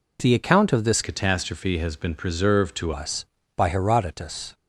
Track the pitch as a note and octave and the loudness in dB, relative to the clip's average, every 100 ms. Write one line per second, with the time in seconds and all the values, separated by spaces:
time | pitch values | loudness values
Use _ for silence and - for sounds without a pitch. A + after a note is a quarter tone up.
0 | _ - B2+ A#2+ - F#3+ G#3 A#2+ A2 G#2+ | _ -2 2 2 4 4 6 2 2 0
1 | - - G2 F#2 - E2 F#2+ E2+ E2 D#2 | -2 -2 0 0 -2 -4 -2 -2 -2 -4
2 | F2+ D#2 F#2 E2+ G2+ G2+ F#2 - E2 C#2+ | -6 -4 -6 0 2 2 0 -4 -6 -6
3 | D2 - - _ _ - F#2 F#2+ F#2+ A#2 | -6 -10 -12 _ _ -2 0 0 2 2
4 | F#2 - D#2 - - - | 0 -8 -12 -12 -14 -16